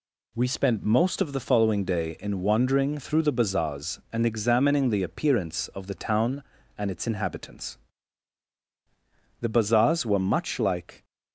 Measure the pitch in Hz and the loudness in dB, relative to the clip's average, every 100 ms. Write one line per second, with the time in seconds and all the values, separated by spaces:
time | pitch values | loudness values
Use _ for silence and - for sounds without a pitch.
0 | _ _ _ 113 127 - 135 110 95 120 | _ _ _ -2 -2 0 0 0 2 2
1 | 180 - 151 135 - 120 110 104 92 87 | 2 0 -4 -4 2 4 4 2 0 -2
2 | 82 80 101 98 92 110 127 139 135 147 | -2 -6 -6 -2 2 2 2 2 0 -4
3 | - 160 151 120 107 92 78 71 73 - | -2 0 0 0 0 0 -2 -6 -10 -12
4 | _ 113 117 110 107 120 143 143 131 104 | _ -2 -2 0 0 2 2 2 0 0
5 | 90 - 147 120 85 - - 98 95 95 | -2 -2 0 0 -2 -8 -8 -10 -8 -8
6 | - 107 117 139 - _ _ - 101 90 | -2 0 0 -4 -10 _ _ -6 -6 -4
7 | - 104 98 - - 57 - - _ _ | -4 -2 -4 -6 -14 -14 -14 -16 _ _
8 | _ _ _ _ _ _ _ _ _ _ | _ _ _ _ _ _ _ _ _ _
9 | _ _ _ _ 117 110 101 110 120 165 | _ _ _ _ 0 2 4 4 4 2
10 | 113 101 95 147 - - 104 90 - - | 0 2 2 0 -2 -2 0 -2 -8 -20
11 | _ _ _ | _ _ _